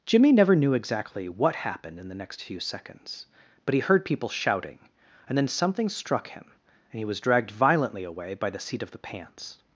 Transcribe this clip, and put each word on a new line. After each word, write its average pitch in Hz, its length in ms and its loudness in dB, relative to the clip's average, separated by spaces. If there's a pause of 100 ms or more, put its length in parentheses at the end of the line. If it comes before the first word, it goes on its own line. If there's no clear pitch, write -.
Jimmy 254 260 8
never 196 240 8
knew 139 180 4
exactly 107 560 -4
what 120 280 -2
happened 85 420 -8
in 92 100 -12
the 92 60 -10
next 95 280 -12
few 95 160 -10
seconds, - 680 -12 (380)
but 131 80 0
he 135 60 2
heard 185 240 4
people 123 260 -4
shouting, 87 500 -2 (500)
and 131 80 0
then 139 100 2
something 190 420 -2
struck - 400 -4
him - 160 -18 (460)
and 113 80 -8
he 110 60 -4
was 104 140 -4
dragged 123 320 2
violently 123 520 2
away 87 300 -8
by 101 160 -4
the 95 100 -8
seat - 240 -8
of 92 80 -10
the - 60 -18
pants. - 600 -16 (160)